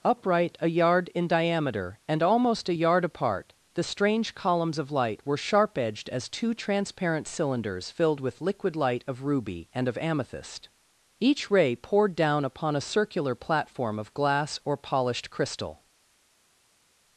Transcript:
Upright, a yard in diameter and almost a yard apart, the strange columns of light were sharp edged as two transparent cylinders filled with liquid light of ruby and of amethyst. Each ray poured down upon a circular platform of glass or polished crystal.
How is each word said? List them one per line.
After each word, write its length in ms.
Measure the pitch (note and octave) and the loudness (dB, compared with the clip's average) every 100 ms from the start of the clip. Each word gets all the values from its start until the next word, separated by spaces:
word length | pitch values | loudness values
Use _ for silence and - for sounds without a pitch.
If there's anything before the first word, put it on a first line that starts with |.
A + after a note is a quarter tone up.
Upright, 540 | F#3+ B3 F#3+ F3 F3 - | 2 0 2 2 2 0
a 80 | E3+ | 0
yard 440 | E3+ E3+ F3+ F3+ | 4 4 4 2
in 140 | F3 F3 | -2 2
diameter 720 | E3+ E3+ E3 C#3+ G#2 F2+ G2+ - | 2 2 2 0 -2 -4 -8 -4
and 160 | D#3 | 2
almost 440 | E3 A#3 B3 A3 - | 4 4 4 0 -2
a 60 | |
yard 320 | E3+ E3 F3+ | 0 4 4
apart, 480 | E3+ - C3 F#2 - _ _ | 0 -2 -2 -2 -8 _ _
the 100 | - | -6
strange 500 | - - G3+ A3 A3 | -4 0 2 2 -2
columns 440 | - F#3+ F3 E3 D3+ | -2 0 2 0 -2
of 140 | C3+ | -2
light 280 | D3 A#2+ G#2 - | 0 0 -2 -4
were 100 | C#3+ | -4
sharp 420 | - G#3 G#3+ C#3+ | 2 2 2 0
edged 300 | A#2 G#2+ - | -4 -4 -8
as 220 | B2+ - | -8 -8
two 240 | - A#3 | -4 -4
transparent 760 | A3+ - G3+ G3 - F3 D#3 - | -4 -2 -2 -2 -4 -2 -2 -4
cylinders 640 | - D3 B2 G#2+ F#2 - | -4 -2 -2 -4 -6 -10
filled 340 | - E3 C#3+ | 0 0 2
with 200 | C3 - | -4 -4
liquid 340 | E3 G3+ F#3+ | -6 -2 -4
light 280 | D#3 C3+ B2 - | 0 0 0 -6
of 160 | B2+ | -6
ruby 460 | C#3 C#3 G2+ E2+ E2 | -2 -2 -2 -10 -8
and 160 | B2 B2+ | -4 -2
of 80 | A#2 | -2
amethyst. 720 | D#3+ D#3 - C#2 - - - _ _ _ _ _ | -2 -2 -4 -10 -14 -18 -20 _ _ _ _ _
Each 300 | A#3+ D4 - | 0 0 2
ray 260 | G3 C#3+ | 4 4
poured 400 | A#2+ - G3+ G#3 | 2 0 2 2
down 300 | E3+ D#3 D3 | 2 2 2
upon 300 | C3+ - D#3 | 0 -2 -2
a 60 | D3 | -2
circular 520 | - G#3+ G#3 F#3 C#3 | 0 -2 0 -2 -2
platform 640 | A#2+ - D#3 - - A#2 G#2+ | -4 0 -2 -2 -4 -4 -4
of 160 | G#2+ | -6
glass 460 | - C#3+ C#3+ C#3+ - | -2 0 2 -2 -6
or 120 | - C#3+ | -4 -6
polished 540 | - C#3 B2 A#2+ - | -2 0 0 -2 -8
crystal. 500 | - C#3 - F2 D#2 _ _ _ _ _ _ _ _ _ _ _ _ _ | -4 -4 -4 -10 -10 _ _ _ _ _ _ _ _ _ _ _ _ _